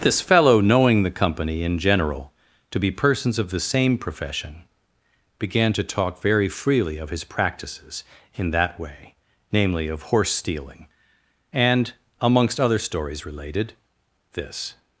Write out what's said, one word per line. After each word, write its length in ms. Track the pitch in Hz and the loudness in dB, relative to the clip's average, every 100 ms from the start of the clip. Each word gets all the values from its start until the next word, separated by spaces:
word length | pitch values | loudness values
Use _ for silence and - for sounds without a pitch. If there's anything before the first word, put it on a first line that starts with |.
This 180 | - - | 0 0
fellow 420 | - 185 147 113 | 4 6 8 6
knowing 420 | 101 123 127 110 | 6 6 6 4
the 80 | 92 | 2
company 520 | - 92 78 80 80 | 0 0 0 -4 -2
in 140 | 85 85 | -2 0
general 560 | 92 98 76 69 67 _ _ _ _ | 2 2 2 -4 -10 _ _ _ _
to 80 | 101 | -2
be 100 | 98 | -2
persons 480 | 92 143 127 127 110 | 0 0 0 -2 -2
of 140 | 95 | -4
the 80 | 90 | -4
same 400 | - 131 131 123 | -2 0 0 0
profession, 640 | - 78 76 - 78 80 _ _ _ _ _ _ _ _ | -4 -8 -8 -8 -10 -16 _ _ _ _ _ _ _ _
began 360 | 101 113 113 | -2 2 2
to 100 | 104 | 0
talk 400 | 92 - 90 - | -2 -2 -2 0
very 260 | 104 107 98 | 2 2 0
freely 480 | - 139 135 85 78 | -2 0 2 0 -4
of 140 | 76 | -8
his 120 | 82 | -8
practices 800 | - - 92 - - - - - - - _ | -6 -2 -2 -4 -16 -16 -16 -16 -16 -20 _
in 160 | - 90 | -6 -2
that 300 | 82 87 - | 0 0 -2
way 340 | 78 71 - _ _ _ _ | -14 -14 -20 _ _ _ _
(namely, 360 | 107 98 85 78 | 0 2 0 -4
of 220 | 78 - | -6 -2
horse 220 | 113 98 | 0 0
stealing), 560 | - - 76 69 - - _ _ _ _ _ _ | -4 -6 -8 -10 -20 -20 _ _ _ _ _ _
and 400 | 139 123 123 117 - _ _ | 0 2 2 0 -6 _ _
amongst 400 | 120 123 117 - | 2 4 2 0
other 200 | 127 110 | 0 0
stories 480 | - 82 73 73 78 | -2 -6 -6 -8 -12
related 460 | 73 73 85 113 - _ _ _ _ _ | -12 -6 -6 -6 -10 _ _ _ _ _
this. 400 | 87 71 - - - _ _ | -10 -10 -12 -14 -16 _ _